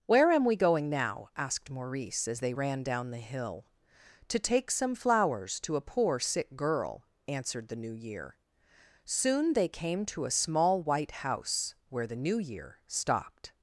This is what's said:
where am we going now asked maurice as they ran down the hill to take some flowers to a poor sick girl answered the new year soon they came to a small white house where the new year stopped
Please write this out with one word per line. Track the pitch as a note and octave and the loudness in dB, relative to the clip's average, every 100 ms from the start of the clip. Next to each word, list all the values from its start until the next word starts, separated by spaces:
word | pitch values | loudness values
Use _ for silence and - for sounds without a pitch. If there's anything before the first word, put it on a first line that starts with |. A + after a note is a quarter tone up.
where | - A#3 D#4+ | 6 8 8
am | D#4+ | 6
we | B3 | 4
going | G#3 F#3 D#3+ D3 | 4 6 4 2
now | D3 A#2 G2+ G#2+ | 0 0 -4 -10
asked | - C#3 - - | -6 -4 -4 -6
maurice | C3 B2+ C3+ A#2+ - - | -8 -6 -6 -4 -4 -4
as | A#2 | -2
they | B2+ | -2
ran | B2 C#3 C3+ | 0 -2 -2
down | C3 B2 B2 | -2 -2 -4
the | A#2+ | -10
hill | A2 C3 A#2 E2+ - _ _ _ - - _ | -8 -6 -6 -8 -14 _ _ _ -20 -20 _
to | A3+ | -2
take | - B3 - | 2 0 0
some | - B3+ | -2 -2
flowers | B3 B3 A3+ F#3 A2+ F#2 - | 0 2 4 4 0 -6 -8
to | - D3+ | -2 -2
a | |
poor | - - G#3+ B2 | -2 0 2 2
sick | - - - | 0 -2 -4
girl | C3+ D3 D3+ D#2+ G1+ _ _ - | -4 0 0 -2 -8 _ _ -6
answered | C#3 B2+ B2 A2+ | -6 -4 -8 -8
the | A2+ | -8
new | A2+ | -6
year | A2+ A2+ G2+ C2+ _ _ _ _ _ - _ | -8 -8 -8 -10 _ _ _ _ _ -20 _
soon | - - C4 C4+ D#4+ | -6 0 2 2 2
they | C#4+ F3+ | 2 2
came | - E3+ F3+ G#3 | -2 -4 -2 -4
to | - | -4
a | C3 | -2
small | - - D#3 E3+ F#3+ | 0 0 4 4 4
white | D3+ D3 D3 | 2 0 -2
house | - C#3 B2 - - - - _ | -6 -4 -4 -4 -6 -6 -12 _
where | B2+ A2+ | -6 -4
the | A#2 | -4
new | D3 A3+ | -2 -2
year | D#3+ F#2+ B1+ - _ | -4 -8 -12 -18 _
stopped | - - A2+ - _ - _ | -4 0 0 0 _ -20 _